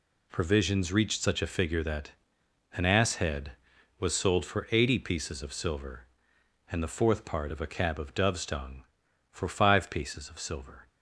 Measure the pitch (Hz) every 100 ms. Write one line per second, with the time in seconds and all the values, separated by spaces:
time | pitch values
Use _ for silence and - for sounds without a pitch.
0 | _ _ _ - 85 104 92 98 87 98
1 | 107 - - 90 - - 85 82 78 76
2 | 76 _ _ _ _ _ _ - 90 104
3 | 113 - 85 73 71 - _ _ _ _
4 | 90 - 98 90 87 104 - 113 123 113
5 | - 85 - 76 69 - 87 71 69 64
6 | _ _ _ _ _ _ _ 87 80 -
7 | 113 107 - 80 73 - 80 - 85 78
8 | 73 - 95 87 - 73 67 67 - _
9 | _ _ _ - 92 - 101 101 - -
10 | 71 - 71 - - 76 67 - _ _